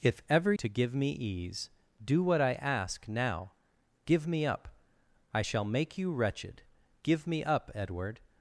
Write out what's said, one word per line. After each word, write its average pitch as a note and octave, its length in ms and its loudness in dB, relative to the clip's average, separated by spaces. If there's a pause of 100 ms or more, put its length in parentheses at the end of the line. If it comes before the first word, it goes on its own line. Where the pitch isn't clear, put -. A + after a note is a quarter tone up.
if B2 280 2
ever E3+ 280 4
to A#2 120 -4
give A#2+ 260 0
me C#3 160 2
ease, F#2+ 580 -6 (340)
do C#3+ 200 2
what F3 180 4
I B2+ 140 4
ask B2 520 -4
now! G#2+ 460 -2 (520)
Give D#3+ 220 2
me D#3+ 200 0
up! - 220 -4 (640)
I A2 100 0
shall G#2 240 0
make B2+ 340 -2
you F#3 140 -2
wretched. G#2 500 -2 (400)
Give D#3 240 2
me D#3+ 160 -2
up, D3+ 320 0
Edward!" F#2+ 460 -4 (200)